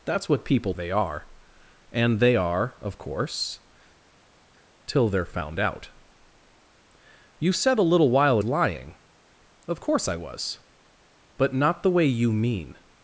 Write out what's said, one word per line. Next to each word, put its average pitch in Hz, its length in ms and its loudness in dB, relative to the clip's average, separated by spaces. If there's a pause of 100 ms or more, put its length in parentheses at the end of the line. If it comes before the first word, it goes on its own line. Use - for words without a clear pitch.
That's 175 220 -4
what 143 180 2
people 110 280 2
they 87 180 -6
are. 90 360 -2 (640)
And 117 280 2
they 123 180 4
are, 92 440 0
of 101 160 -8
course. - 640 -8 (1300)
Till 123 220 2
they're 92 160 0
found 78 340 -8
out. - 320 -4 (1500)
You 175 140 0
said 262 260 0
a 220 100 4
little 165 220 6
while 135 320 4
lying. 104 520 -4 (720)
Of 170 120 -4
course - 280 -2
I 87 80 -4
was. 78 440 -10 (760)
But 135 160 0
not 147 300 0
the 190 80 4
way 175 140 4
you 117 280 2
mean. 107 440 -2 (260)